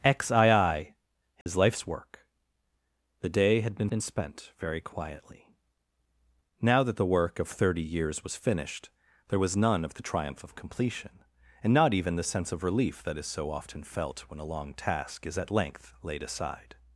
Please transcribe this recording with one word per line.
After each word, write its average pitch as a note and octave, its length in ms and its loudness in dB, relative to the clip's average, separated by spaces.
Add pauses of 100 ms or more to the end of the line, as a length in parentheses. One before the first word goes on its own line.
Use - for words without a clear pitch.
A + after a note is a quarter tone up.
X C#3 280 2
I A2+ 180 8
I F2 460 4 (400)
HIS E2+ 200 -8
LIFE'S F#2+ 300 4
WORK - 400 -10 (920)
THE F2 100 -4
day G#2 320 4
had G#2 140 -4
been G#2 160 0
been G#2+ 160 -2
spent - 580 -8
very D#2+ 220 -4
quietly. - 760 -12 (1040)
Now B2 240 4
that A#2 140 -2
the G2 80 2
work F2 340 2
of E2 80 -2
thirty F2+ 340 0
years D#2+ 400 -2
was - 140 -10
finished, - 540 -4 (400)
there G2 100 0
was F#2+ 160 2
none G2+ 300 2
of - 80 -10
the - 80 -14
triumph D2 420 -4
of - 100 -18
completion - 680 -6 (440)
and G#2+ 80 4
not D3 220 6
even F2+ 220 0
the E2+ 80 -2
sense - 280 -4
of E2+ 100 -4
relief F#2 420 -2
that D2+ 140 -6
is D2 80 -8
so D2+ 240 -6
often D2+ 340 -10
felt - 440 -8
when D2+ 100 -14
a D2+ 60 -10
long D2+ 300 -8
task - 520 -6
is D#2 120 -6
at F2+ 120 -6
length G2 520 -4
laid D2+ 220 -6
aside. - 520 -8 (200)